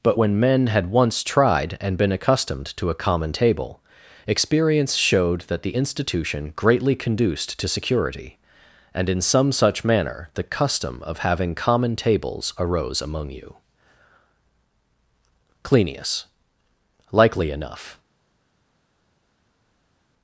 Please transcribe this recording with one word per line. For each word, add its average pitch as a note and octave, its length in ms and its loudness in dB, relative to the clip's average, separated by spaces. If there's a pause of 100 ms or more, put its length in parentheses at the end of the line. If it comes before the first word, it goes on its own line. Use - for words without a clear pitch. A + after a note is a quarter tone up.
But A2+ 160 4
when G#2+ 220 2
men C3 280 4
had G2+ 240 0
once A#2+ 320 2
tried G2 580 2
and F#2+ 160 -2
been G2 160 2
accustomed - 640 -2
to F2+ 120 -2
a E2+ 60 0
common E2 380 0
table, F#2 480 0 (460)
experience D3+ 680 0
showed F2+ 480 2
that F2 200 -6
the F#2+ 140 -4
institution D#2+ 800 -4
greatly B2 400 2
conduced G#2+ 640 -2
to - 80 -4
security; D#2 720 -4 (540)
and F#2 140 -2
in F#2 140 0
some C3 320 2
such - 320 2
manner F2 480 0
the - 100 -6
custom - 600 -4
of D#2 160 -8
having F2 360 -2
common A#2+ 400 2
tables - 640 -2
arose E2 420 -2
among D2+ 280 -6
you. - 260 -16 (2000)
CLEINIAS: F2 600 0 (880)
Likely G2 380 4
enough. C#2+ 460 -10 (2250)